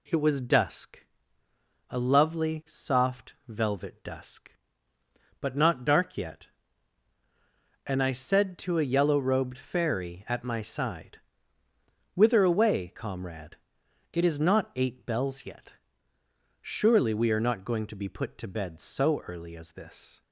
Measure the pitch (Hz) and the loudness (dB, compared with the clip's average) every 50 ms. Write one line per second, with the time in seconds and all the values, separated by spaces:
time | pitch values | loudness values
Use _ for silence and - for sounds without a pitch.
0 | _ - - 160 147 156 147 139 127 120 139 120 98 92 - - - _ - - | _ -2 -2 2 2 2 2 0 2 4 4 4 4 2 -4 -14 -14 _ -20 -20
1 | _ _ _ _ _ _ _ _ _ _ _ _ _ _ _ _ _ _ - 127 | _ _ _ _ _ _ _ _ _ _ _ _ _ _ _ _ _ _ -4 -2
2 | 123 127 135 139 156 160 165 165 160 160 160 156 - - - - - - 143 127 | 2 6 6 6 6 4 0 -2 -2 -2 -2 -6 -8 -12 -14 -14 -2 2 4 4
3 | 127 127 127 - - - - _ _ - 110 107 113 107 104 92 - 90 - _ | 4 2 0 -6 -16 -20 -20 _ _ -12 -2 0 0 0 0 -2 -6 -10 -12 _
4 | _ 101 87 82 - - - - _ - _ _ _ _ _ _ _ _ _ _ | _ -10 -10 -10 -12 -14 -16 -16 _ -20 _ _ _ _ _ _ _ _ _ _
5 | _ _ _ _ _ _ _ _ - 135 123 139 151 170 160 123 123 147 147 170 | _ _ _ _ _ _ _ _ -6 -4 0 2 2 2 2 2 2 4 4 4
6 | 180 - - - 90 80 69 _ - _ _ _ _ _ _ _ _ _ _ _ | 2 0 -6 -6 -6 -6 -8 _ -20 _ _ _ _ _ _ _ _ _ _ _
7 | _ _ _ _ _ _ _ _ _ _ _ _ _ _ _ _ _ - 135 135 | _ _ _ _ _ _ _ _ _ _ _ _ _ _ _ _ _ -2 0 0
8 | 135 135 127 - - - 196 196 208 190 180 - - 185 170 165 151 131 123 135 | 0 0 -2 -4 -2 2 2 2 2 0 -4 -8 -4 -2 0 0 2 2 2 4
9 | 143 147 147 143 131 131 131 131 131 127 123 - - - - 175 170 160 117 92 | 4 4 2 2 2 2 2 2 0 -2 -6 -14 -14 -4 -2 0 0 2 0 -2
10 | 90 87 87 90 104 - 120 120 - 123 117 113 107 - - - 135 117 92 82 | -2 -6 -8 -12 -6 -6 -4 -4 -2 -4 -4 -4 -4 -6 -4 -4 -4 -4 -4 -8
11 | 82 - - - _ _ _ _ _ _ _ _ _ _ _ _ _ _ _ _ | -12 -16 -20 -20 _ _ _ _ _ _ _ _ _ _ _ _ _ _ _ _
12 | _ _ _ 175 202 220 240 214 190 180 170 185 226 220 156 101 90 85 _ - | _ _ _ 4 4 6 6 4 4 4 4 4 2 2 2 0 -4 -6 _ -8
13 | - 107 95 90 92 87 82 78 78 82 - _ _ _ _ _ _ _ _ _ | -6 -6 -6 -6 -6 -8 -8 -10 -14 -16 -18 _ _ _ _ _ _ _ _ _
14 | _ _ - 170 170 175 151 143 151 170 202 220 214 - _ 127 131 131 127 - | _ _ -2 0 0 0 2 2 2 2 2 2 0 -2 _ -2 -2 -2 -2 -8
15 | _ - 113 117 135 139 - - - 98 87 - _ - - _ _ _ _ _ | _ -4 -2 -2 -2 -2 -4 -6 -12 -12 -14 -16 _ -20 -20 _ _ _ _ _
16 | _ _ _ _ _ _ _ _ _ _ _ _ _ - - - - 220 240 202 | _ _ _ _ _ _ _ _ _ _ _ _ _ -8 -4 2 4 4 6 6
17 | 135 113 107 107 117 113 110 107 113 123 120 95 95 - 117 110 110 104 107 98 | 4 2 2 2 2 2 2 2 2 0 0 -2 -2 -4 -2 -2 -2 -4 -6 -6
18 | 101 95 _ - - - - - - 104 90 110 98 87 82 80 - - - - | -6 -8 _ -6 -6 -6 -6 -10 -10 -6 -4 -4 -4 -4 -6 -10 -12 -10 -4 0
19 | 139 160 151 104 - - 90 85 85 85 82 82 82 - - - 85 85 - - | 0 0 0 -2 -4 -8 -10 -10 -10 -10 -10 -12 -12 -14 -14 -16 -16 -14 -16 -16
20 | - - - - _ _ | -16 -18 -20 -20 _ _